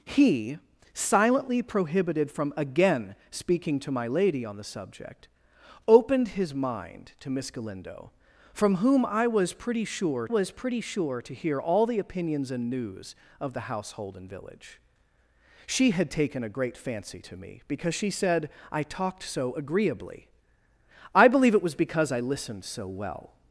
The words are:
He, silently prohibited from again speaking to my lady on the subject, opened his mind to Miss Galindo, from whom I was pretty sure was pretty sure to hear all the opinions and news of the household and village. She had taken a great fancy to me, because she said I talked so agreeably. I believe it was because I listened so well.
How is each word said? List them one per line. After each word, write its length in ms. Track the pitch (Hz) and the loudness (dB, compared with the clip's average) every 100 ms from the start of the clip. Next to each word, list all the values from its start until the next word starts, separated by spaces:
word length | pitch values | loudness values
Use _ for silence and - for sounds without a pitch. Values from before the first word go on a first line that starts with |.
He, 540 | - - 277 135 107 151 _ _ _ | 0 6 6 6 -2 -10 _ _ _
silently 680 | - - 208 220 262 254 247 | -6 2 4 6 4 0 -4
prohibited 680 | 233 208 165 185 175 151 143 | 0 -2 0 0 0 0 -2
from 220 | - 143 156 | -2 -4 -4
again 580 | 143 131 190 139 98 98 _ | -2 2 4 2 -4 -14 _
speaking 500 | - - 175 170 139 | -10 -2 0 0 -4
to 120 | 151 | -2
my 160 | 127 117 | -4 -2
lady 360 | 143 196 143 | 2 2 0
on 140 | 110 101 | -8 -10
the 60 | |
subject, 640 | 104 110 98 - - - - _ _ _ - - - | -12 -12 -14 -14 -16 -18 -20 _ _ _ -20 -6 8
opened 420 | 226 254 262 233 | 8 8 0 0
his 240 | 196 175 | -2 -4
mind 600 | 139 131 110 87 95 - _ | -2 -4 -4 -10 -16 -20 _
to 100 | 139 | -8
Miss 220 | 135 127 | -6 -6
Galindo, 600 | 127 110 95 85 - - _ _ _ - | -10 -10 -10 -12 -14 -18 _ _ _ -20
from 220 | - 208 | 0 2
whom 300 | 185 240 277 | 4 4 4
I 220 | 240 208 240 | 2 0 0
was 260 | 220 180 | 2 0
pretty 320 | - - 226 | -4 -4 -4
sure 420 | 202 - 180 127 113 | -4 -2 -2 -2 -2
was 240 | 226 185 | 0 -2
pretty 300 | - 254 240 | -4 -6 -4
sure 400 | - 214 151 123 | -4 -4 -2 -4
to 140 | - | -8
hear 260 | 131 165 139 | -6 -2 -2
all 260 | 165 185 226 | 2 2 2
the 120 | 233 | 0
opinions 520 | 185 185 170 151 131 | -4 -4 -2 -2 -2
and 200 | 127 117 | -4 -4
news 460 | 131 110 92 90 - - - | -4 -6 -10 -16 -20 -20 -10
of 140 | 143 | -8
the 80 | 123 | -8
household 540 | 107 110 - - 98 95 | -6 -8 -8 -10 -10 -12
and 140 | 92 | -14
village. 500 | 95 - - - - _ _ _ _ _ _ _ - - | -14 -14 -18 -20 -20 _ _ _ _ _ _ _ -20 -6
She 260 | - 254 | 2 4
had 180 | 175 160 | 4 0
taken 340 | 151 147 131 | 0 0 -2
a 60 | 110 | -6
great 260 | 113 123 - | -2 -4 -4
fancy 440 | 139 110 - 92 | -8 -8 -10 -14
to 160 | - 92 | -14 -16
me, 260 | 95 104 - | -16 -18 -8
because 260 | 143 175 | -4 -2
she 160 | 160 208 | -2 -2
said 380 | - 190 170 151 - - | 0 2 2 -2 -14 -8
I 120 | 151 | -6
talked 400 | 147 - 185 185 | -6 -4 -6 -6
so 300 | - - 127 | -8 -4 -4
agreeably. 760 | 156 139 180 202 104 87 - _ _ _ _ _ _ _ - - | -4 -2 0 0 -2 -10 -16 _ _ _ _ _ _ _ -20 2
I 140 | 185 240 | 8 8
believe 260 | 269 254 | 10 6
it 80 | 208 | 6
was 120 | 170 | 2
because 360 | 139 160 165 151 | 0 0 2 2
I 100 | 123 | 0
listened 440 | 123 139 - 101 | -2 -4 -6 -10
so 220 | - - 95 | -10 -8 -8
well. 480 | 95 101 67 - _ _ | -6 -6 -8 -12 _ _